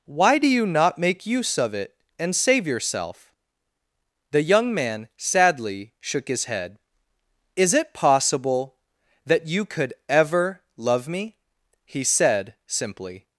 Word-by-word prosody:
Why 185 - +4
do 300 - +3
you 245 -4 +3
not 170 -2 +2
make 180 +3 -1
use 240 +1 -1
of 115 - -1
it 100 -1 -8 0.2
and 170 +3 -3
save 255 +4 +4
yourself?" 125 -7 -5 1.0
The 150 - +3
young 215 +9 +3
man 110 - -4
sadly 115 - +1
shook - - -5
his - - -2
head. 90 +4 -7 0.8
"Is 185 +6 +4
it 310 +1 +1
possible 135 -1 +1 0.5
that 165 0 +2
you 195 +7 -2
could 150 -7 -4 0.2
ever 175 +5 +2 0.2
love 120 +2 -1
me?" 200 +6 -7 0.5
he 140 - -7
said, 130 - +2
simply. 95 -1 -7
160 Hz, 135 wpm, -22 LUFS, 125-195 Hz, 1.0 s, Why